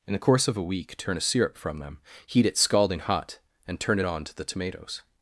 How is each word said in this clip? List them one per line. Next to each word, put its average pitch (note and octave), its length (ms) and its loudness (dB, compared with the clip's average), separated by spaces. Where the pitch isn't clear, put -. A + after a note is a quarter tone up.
In G2 60 -4
the G2 60 -4
course C3 280 4
of G#2+ 100 -2
a F#2+ 60 -4
week F2 340 -6
turn F#2 200 -4
a D#2+ 40 -4
syrup - 360 0
from D2+ 220 -8
them, D2 200 -12
heat A#2+ 200 4
it - 120 0
scalding G2 420 4
hot, - 400 -2
and F2+ 120 -6
turn G#2 200 2
it F#2 80 0
on E2 200 -4
to - 120 -14
the D#2 80 -8
tomatoes. - 580 -8